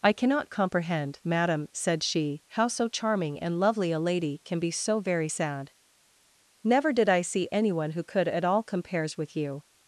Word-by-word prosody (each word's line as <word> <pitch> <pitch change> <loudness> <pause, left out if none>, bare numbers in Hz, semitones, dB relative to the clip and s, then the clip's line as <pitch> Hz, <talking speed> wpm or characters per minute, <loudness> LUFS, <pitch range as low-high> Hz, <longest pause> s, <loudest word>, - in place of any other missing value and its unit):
"I 205 +1 +7
cannot 270 +6 +1
comprehend, 175 -7 -1
madam," 170 -3 +1
said 165 -4 0
she, 150 -2 0
"how 225 0 +1
so 235 -1 0
charming 210 -10 -1
and 170 0 -3
lovely 200 -3 +3
a 160 - 0
lady 165 -3 -1
can 175 - -4
be 170 0 -1
so 215 +6 +1
very 175 -6 -1
sad. 145 -3 -4 0.9
Never 270 +7 +4
did 230 -4 +4
I 180 -2 +6
see 180 0 -2
anyone 185 -7 +1
who 170 +1 -5
could 180 +1 0
at 175 +2 -1
all 200 +5 +3
compares 175 -6 -4
with 155 -2 -7
you." 145 -2 -4
175 Hz, 180 wpm, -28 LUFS, 160-205 Hz, 0.9 s, I